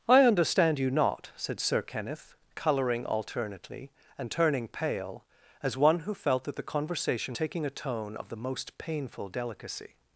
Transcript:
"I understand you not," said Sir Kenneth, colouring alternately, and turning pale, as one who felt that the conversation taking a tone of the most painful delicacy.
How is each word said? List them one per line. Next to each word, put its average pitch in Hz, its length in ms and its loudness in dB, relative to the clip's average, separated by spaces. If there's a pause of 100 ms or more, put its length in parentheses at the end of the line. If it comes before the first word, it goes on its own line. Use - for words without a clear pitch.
"I 262 140 10
understand 170 560 4
you 131 100 2
not," 131 460 2
said - 240 -6
Sir 120 220 0
Kenneth, 117 520 -8 (220)
colouring 131 500 0
alternately, 110 880 -4 (260)
and 123 140 -6
turning 143 360 2
pale, 107 560 -4 (380)
as 127 160 -2
one 151 220 6
who 160 140 -6
felt 131 320 0
that 151 100 -6
the - 80 -6
conversation 147 720 -2
taking 156 340 -2
a 139 40 -2
tone 110 460 -4
of 110 140 -8
the 113 80 -6
most 123 420 -6
painful 135 500 -6
delicacy. 120 680 -8 (200)